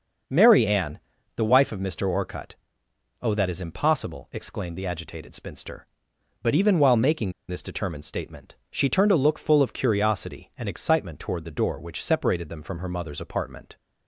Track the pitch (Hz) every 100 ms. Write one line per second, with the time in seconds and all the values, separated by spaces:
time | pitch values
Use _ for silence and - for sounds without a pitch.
0 | _ _ _ 139 233 175 101 104 78 73
1 | _ _ _ - 107 127 139 98 95 -
2 | 98 90 92 76 - - _ _ _ _
3 | _ _ 113 104 92 85 85 - 151 156
4 | 87 69 - - - - 90 85 95 87
5 | 82 82 65 - - 73 - 62 _ _
6 | _ _ _ _ 117 147 202 180 143 120
7 | 131 160 98 - - 90 - - 98 76
8 | - - 82 78 65 - _ - 135 -
9 | 208 170 143 - - 151 131 - 127 101
10 | 107 104 92 71 - - 107 - - 160
11 | 87 76 - 87 78 76 104 71 82 -
12 | - 156 117 90 80 80 76 85 90 90
13 | 78 71 85 98 67 64 - - _ _